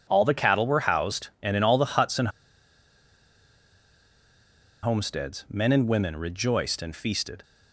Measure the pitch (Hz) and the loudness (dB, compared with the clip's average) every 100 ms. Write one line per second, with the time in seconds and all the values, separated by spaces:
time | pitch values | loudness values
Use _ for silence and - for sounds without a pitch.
0 | _ 98 110 139 113 98 120 147 120 82 | _ 4 4 2 2 2 2 0 2 0
1 | 87 - - _ 104 101 107 127 143 - | -2 -6 -12 _ -2 2 4 4 2 0
2 | 123 - 117 - _ _ _ _ _ _ | 0 0 -2 -4 _ _ _ _ _ _
3 | _ _ _ _ _ _ _ _ _ _ | _ _ _ _ _ _ _ _ _ _
4 | _ _ _ _ _ _ _ _ 117 110 | _ _ _ _ _ _ _ _ -2 -2
5 | 101 76 69 - - 101 113 139 113 110 | -2 -6 -6 -10 -10 -2 2 2 2 0
6 | 92 78 85 90 120 113 71 - 82 82 | 0 -4 -6 -4 -2 0 -2 -6 -8 -8
7 | 113 101 - - - _ _ | -6 -6 -6 -12 -18 _ _